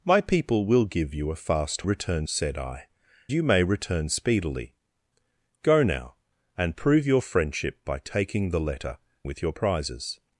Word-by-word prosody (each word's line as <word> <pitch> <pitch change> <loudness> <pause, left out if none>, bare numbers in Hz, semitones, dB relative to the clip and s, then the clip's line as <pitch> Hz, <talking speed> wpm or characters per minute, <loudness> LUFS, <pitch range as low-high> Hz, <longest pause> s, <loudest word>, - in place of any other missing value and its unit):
My 185 +1 +6
people 150 - +1
will 120 +2 +5
give 80 -6 -3
you 75 0 -4
a 80 - -4
fast 75 -2 -2
return," 90 -5 -2
said 75 -1 -2
I, 65 -1 -9 0.4
"you 160 +4 +2
may 95 - +5
return 90 -4 -1
speedily. 85 - -1 0.9
Go 155 -1 +7
now, 65 - -1 0.4
and 85 -2 -1
prove 145 0 +4
your 135 -1 +5
friendship 75 - -2
by - - -5
taking 100 -1 -2
the 85 -2 0
letter, 75 -1 -5 0.3
with 70 0 -9
your - - -2
prizes." 60 -1 -3
90 Hz, 155 wpm, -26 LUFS, 75-120 Hz, 0.9 s, Go